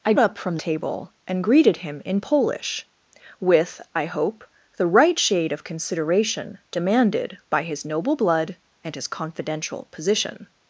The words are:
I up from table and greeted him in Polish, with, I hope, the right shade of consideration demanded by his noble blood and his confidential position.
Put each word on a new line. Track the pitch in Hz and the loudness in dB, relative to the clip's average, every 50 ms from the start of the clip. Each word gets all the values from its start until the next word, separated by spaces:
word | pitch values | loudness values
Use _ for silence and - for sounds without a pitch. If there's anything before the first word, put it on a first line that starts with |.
| _ | _
I | 330 311 302 | 2 4 4
up | 233 202 208 | 4 2 0
from | - - 185 170 160 | -4 -6 -4 -4 -4
table | - 170 160 156 - 135 - 95 - - _ _ _ - | -4 -4 -4 -4 -4 -6 -6 -8 -10 -14 _ _ _ -4
and | 185 185 185 | -4 -2 2
greeted | 202 254 311 294 226 165 | 4 6 8 8 6 4
him | - - 151 147 147 - | 2 -6 -10 -10 -10 -6
in | 185 190 202 | -2 -2 -2
Polish, | - - 294 294 240 147 - - - - - - - _ _ _ _ _ _ - - - - _ | 0 2 2 2 4 2 0 -4 -6 -8 -8 -8 -12 _ _ _ _ _ _ -20 -20 -20 -12 _
with, | 190 180 180 156 170 170 - - - _ _ | 4 6 6 6 4 2 -6 -18 -20 _ _
I | 165 156 | -6 -4
hope, | 170 165 156 151 190 220 - - _ _ _ _ _ _ | -4 -4 -2 -2 -2 -4 -8 -20 _ _ _ _ _ _
the | - 185 | -2 0
right | 170 170 151 302 349 330 | 4 6 6 6 6 4
shade | - - - 202 175 160 156 - | 0 0 0 0 0 0 -2 -4
of | - - | -6 -8
consideration | - 165 160 - - 185 160 156 156 175 202 220 214 - 156 - - - - _ _ | -10 -10 -8 -6 -4 -4 -2 0 2 2 2 2 0 -4 -6 -10 -12 -14 -18 _ _
demanded | - 170 175 185 214 254 247 202 165 - - - - - _ _ | -6 -2 0 2 2 4 4 4 2 0 -4 -6 -10 -16 _ _
by | - 151 165 | -2 -2 -2
his | 170 151 - - | -4 -8 -8 -6
noble | 151 156 160 175 262 302 | -4 -4 -2 -2 -2 0
blood | 285 226 175 165 160 160 165 185 _ _ _ _ _ _ | 0 2 2 2 2 0 -4 -8 _ _ _ _ _ _
and | 165 147 | -12 -10
his | 139 - | -10 -10
confidential | - - - 165 160 160 - 143 160 156 156 156 - 139 - - _ | -10 -8 -8 -8 -8 -6 -8 -6 -6 -6 -6 -6 -8 -10 -12 -12 _
position. | - - 156 185 214 208 - - - - - _ _ _ _ | -14 -6 -2 -2 0 0 -2 -6 -8 -12 -20 _ _ _ _